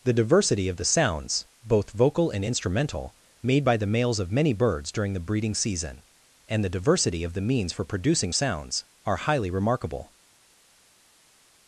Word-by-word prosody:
The 125 -1 +2
diversity 115 - +4
of 95 -2 -4
the - - -6
sounds, - - +2 0.2
both 110 -3 +1
vocal 145 +9 +3
and 100 -1 -4
instrumental, 120 +4 -2 0.3
made 130 +3 +2
by 120 -2 +5
the 105 -2 -3
males 115 +2 +1
of 95 -2 -5
many 145 +2 +3
birds 90 -10 0
during 100 -3 -2
the 95 - -5
breeding 105 +5 -2
season, 95 -6 -3 0.4
and 110 -1 -1
the 95 - -2
diversity 95 - +2
of 85 0 -6
the 100 - -4
means 105 -7 -1
for - - -5
producing 110 - 0
sounds, 65 -4 -1 0.2
are - - 0
highly 145 - 0
remarkable. 120 +6 -3
110 Hz, 165 wpm, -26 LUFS, 95-125 Hz, 0.4 s, by